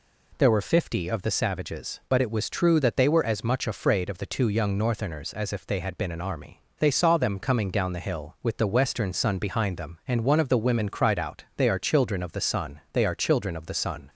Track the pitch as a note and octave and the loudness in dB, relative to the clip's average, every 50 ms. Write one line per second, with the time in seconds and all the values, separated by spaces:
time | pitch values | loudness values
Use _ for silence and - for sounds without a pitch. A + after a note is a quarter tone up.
0 | _ _ _ _ _ _ - - D3 B2 A2 G#2 - - - E3+ - - - G2+ | _ _ _ _ _ _ 0 2 4 4 4 4 2 2 2 2 2 2 -4 -2
1 | E2+ E2+ A2 G2 - A2 - - A#2+ G2+ F#2+ E2+ F2 - E2 D2+ B1 - - - | -2 -2 -4 -2 -2 -2 -2 0 -2 -2 -2 -4 -6 -6 -8 -8 -8 -10 -14 -14
2 | _ _ C3 B2+ C3 G#2+ A2+ A2 - - - - F3 E3+ E3+ D#3 C3+ A#2+ - - | _ _ 2 2 2 2 0 -2 -2 -2 -2 2 4 4 4 6 4 2 4 4
3 | B2+ C#3+ D#3 E3 - A2+ A2 - - A2+ B2+ - - A#2 G#2 - - C#3+ A2+ F#2+ | 2 4 4 4 2 2 -2 0 0 -2 0 0 -2 -4 -4 0 2 2 2 2
4 | F#2 G2 F#2+ - - - - - B2+ A2 G2+ A2 G#2+ G2+ G2 G2 A2 A#2 A2 - | 0 -4 -4 -6 -6 -6 0 0 0 2 2 2 0 0 0 0 0 0 0 -2
5 | A2 F2 D#2+ D2 - - - G#2 G#2+ G2 G#2 F#2+ - - G#2 F2+ E2 F#2 F2+ - | -4 -6 -6 -6 -8 -8 -6 -6 -4 -4 -4 -8 -4 -4 -4 -2 -2 -4 -4 -4
6 | G#2 F2 E2+ E2 E2+ G2 F2 D2+ - - - _ _ _ _ _ D3+ D3+ - - | -4 -4 -2 -4 -4 -4 -4 -6 -8 -16 -18 _ _ _ _ _ 0 0 2 2
7 | - E3 E3+ D#3 C3+ G#2+ G2 F#2+ - - B2+ A#2 G#2 F#2+ F2+ G#2 F#2 F#2 F2+ E2+ | 2 2 4 2 2 0 -2 -2 -2 0 0 0 0 0 0 0 -2 0 -4 -4
8 | - G#2+ F2+ D#2 D2 D2+ - _ - A#2+ - - A2+ G2 G2 B2 C3+ - - - | -4 -4 -4 -4 -6 -10 -14 _ -4 -4 0 0 0 2 2 2 2 2 0 -2
9 | A2 F#2 F2 - - A#2 G2 F#2 G#2 F#2+ - A#2 G#2+ G2 F#2 D#2+ D2+ D2+ E2+ _ | -2 -2 -2 0 0 0 0 0 -2 -2 -2 -2 -2 -2 -2 -4 -8 -10 -12 _
10 | _ - B2 A#2 A2 B2 D3 D#3+ D#3 A#2+ C3 A#2 A2 B2+ A#2+ A#2 G#2+ G2+ - - | _ -2 -2 0 2 2 2 2 2 2 0 2 2 2 0 2 0 -2 -2 0
11 | C3+ A2 G#2 F2 D#2+ D2+ D#2+ - - _ _ - C3+ A#2 G2 F2+ - - - C#3+ | 2 2 2 0 -2 -4 -8 -12 -20 _ _ 0 2 2 2 0 0 2 2 2
12 | B2+ G2 G#2 F2+ F2+ E2+ - G2 - - - G2+ E2 C#2 C#2+ C#2+ _ _ - B2+ | 2 2 0 -2 -2 -4 -4 -4 -4 -2 -2 -2 -4 -4 -10 -14 _ _ 0 0
13 | A2 F#2 F2 - - - D3+ B2 - F#2+ E2+ E2 D#2+ - E2+ - - F#2 D#2 D2 | 0 0 0 -2 2 2 2 2 2 -2 -4 -4 -6 -6 -6 -4 -4 -4 -4 -6
14 | C#2+ C#2 _ | -10 -16 _